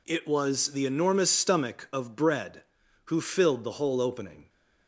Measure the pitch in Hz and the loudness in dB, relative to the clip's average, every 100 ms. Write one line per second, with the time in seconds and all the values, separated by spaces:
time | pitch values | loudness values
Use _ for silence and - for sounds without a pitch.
0 | - 165 151 147 139 135 - 139 135 139 | -4 -4 0 0 2 0 0 0 -2 2
1 | 180 196 180 - - 175 123 - - 135 | 2 2 2 2 4 2 0 -8 -8 -6
2 | 120 110 156 139 90 - _ _ _ _ | -6 0 0 0 -6 -14 _ _ _ _
3 | - 160 - - 175 127 113 104 143 127 | -4 -4 -2 2 4 2 -4 -4 -2 0
4 | 123 120 92 76 76 _ _ _ | 0 -4 -12 -16 -20 _ _ _